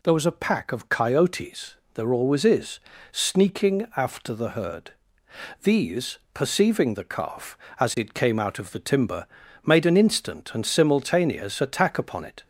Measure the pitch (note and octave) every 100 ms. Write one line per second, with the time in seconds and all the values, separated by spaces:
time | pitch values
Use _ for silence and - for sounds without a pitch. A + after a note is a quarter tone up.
0 | - D#3+ D#3+ - - D3 - A#2+ - -
1 | A#2 C#3 F3+ - - - - - _ -
2 | A2+ B2 B2+ C#3+ G#3+ C#3+ - - - -
3 | - - - F#3+ G3 F#3+ G3+ G3 A3+ -
4 | B2+ - - A2 A2+ A#2 F2+ E2+ - _
5 | _ _ _ - - - G3 A3 G2 G2+
6 | B2 - _ - C#3 - G#3 G#3 C#3 G2+
7 | - - D#2+ - - - - - A#2+ -
8 | G#2 - B2+ A2 G#2 - G2 A2 - C#3
9 | A2+ F2 - - - - - E3 E3+ F3+
10 | A3 - - D#2 - A2+ A2 - D#3 C#3+
11 | - F3 E3 F2+ G2+ - C3+ - F#3 -
12 | - F2+ D2 -